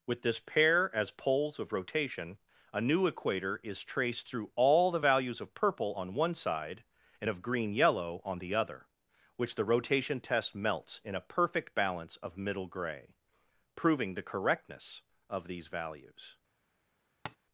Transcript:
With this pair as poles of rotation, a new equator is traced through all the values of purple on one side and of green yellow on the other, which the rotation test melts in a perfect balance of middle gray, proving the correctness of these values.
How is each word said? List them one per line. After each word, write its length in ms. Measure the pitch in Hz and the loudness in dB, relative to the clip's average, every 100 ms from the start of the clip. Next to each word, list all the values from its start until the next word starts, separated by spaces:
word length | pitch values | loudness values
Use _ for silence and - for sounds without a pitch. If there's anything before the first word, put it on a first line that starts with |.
| - | -2
With 160 | 120 | 0
this 160 | 120 113 | 0 0
pair 540 | - 156 156 170 190 | 0 4 6 6 2
as 160 | 110 101 | 0 -2
poles 480 | - - 135 151 - | -2 0 2 0 -4
of 120 | 98 | -2
rotation, 680 | 101 92 156 139 - 85 98 _ _ _ | -2 0 -2 -2 -6 -8 -10 _ _ _
a 80 | 107 | -2
new 240 | 120 170 | 2 4
equator 540 | 185 - 131 95 95 104 | 2 2 -2 0 -2 -4
is 200 | 113 98 | -6 -8
traced 440 | - - 123 117 - | -6 -2 -2 -4 -6
through 240 | 120 107 | -6 -6
all 360 | - 131 160 180 | 2 6 6 4
the 140 | 170 | 4
values 380 | 147 135 127 117 | 4 4 2 -6
of 120 | 98 | -8
purple 400 | - 208 - 104 | 0 0 2 -4
on 180 | 95 90 | -2 -4
one 200 | 104 170 | 0 0
side 500 | 165 - 78 76 95 _ _ _ _ | 0 -2 -2 -4 -10 _ _ _ _
and 100 | 107 | -4
of 140 | 90 | -2
green 320 | 113 123 107 | -2 0 0
yellow 480 | 107 160 110 85 87 | 4 4 4 -2 -6
on 140 | 98 87 | -6 -6
the 160 | 87 | 0
other, 340 | 104 107 65 - _ _ _ _ - | 0 0 -6 -18 _ _ _ _ -4
which 180 | 120 - | -4 0
the 100 | 104 | 2
rotation 540 | 120 117 139 127 131 | 2 4 0 0 -6
test 340 | - 120 - | 0 0 0
melts 480 | 101 107 87 - - | -2 0 0 -4 -12
in 120 | 107 95 | -6 -6
a 60 | |
perfect 520 | - - 170 175 - | -4 0 2 2 -2
balance 420 | - 98 90 82 - | 0 0 0 -8 -10
of 200 | 98 90 | -10 -4
middle 300 | 101 98 92 | -4 -2 -4
gray, 480 | 92 85 71 - _ _ _ _ _ _ | -4 -6 -6 -14 _ _ _ _ _ _
proving 400 | - 165 147 101 | 0 2 2 -2
the 80 | 90 | -4
correctness 800 | - 101 107 170 - 69 - - _ _ _ | -6 -2 0 -2 -4 -14 -12 -14 _ _ _
of 180 | 98 87 | -8 -6
these 200 | 90 82 | -10 -8
values. 720 | 87 80 76 - - - - _ _ _ _ _ _ _ _ - _ _ | -6 -6 -10 -18 -20 -20 -20 _ _ _ _ _ _ _ _ -16 _ _